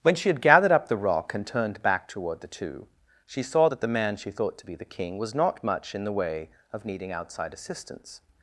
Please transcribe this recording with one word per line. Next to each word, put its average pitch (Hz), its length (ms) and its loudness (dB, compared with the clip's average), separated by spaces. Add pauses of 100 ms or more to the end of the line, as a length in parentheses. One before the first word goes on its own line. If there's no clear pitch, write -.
When 170 140 6
she 202 140 0
had 147 120 0
gathered 180 300 8
up 160 160 4
the 113 100 0
rock 92 380 0
and 101 100 -4
turned 107 380 -4
back 95 240 2
toward 85 340 -6
the - 60 -16
two 78 400 -10 (400)
she - 160 -6
saw 160 260 4
that 139 140 -2
the 117 60 0
man 110 280 0
she 101 160 -10
thought 104 260 -4
to - 80 -20
be 85 120 -12
the - 80 -14
king 90 340 -8
was 110 160 -8
not 160 260 0
much 101 320 -4
in 101 120 -6
the 104 80 -4
way 80 360 -4 (220)
of 107 140 -10
needing 95 260 -8
outside 85 420 -8
assistance. - 680 -14 (220)